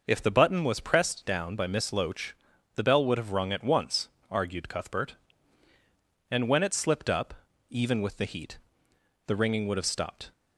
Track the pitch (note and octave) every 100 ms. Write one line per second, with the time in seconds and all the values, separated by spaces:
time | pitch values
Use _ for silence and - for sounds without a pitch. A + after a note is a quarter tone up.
0 | - A2 - G2+ E3 F#3 D3 G#2+ - E3
1 | F3 - - F#2 E2+ G#2 F2+ G2+ - G2
2 | E2 - - - _ _ _ - A2 C#3+
3 | C3 A#2+ G#2+ G2 F#2 G2 A2+ D3+ D2+ -
4 | - _ _ G2 F#2 F2 - F2 - F#2+
5 | C3 - _ _ _ _ _ _ _ _
6 | _ _ _ B2 A#2+ D3 G3 - - D3+
7 | - E2+ - - _ _ _ A#2+ A#2+ A#2
8 | G2+ - G2 F2 D2+ - _ _ _ _
9 | _ _ - G#2 A2 A2 G#2 G2 - -
10 | E2 _ - _ _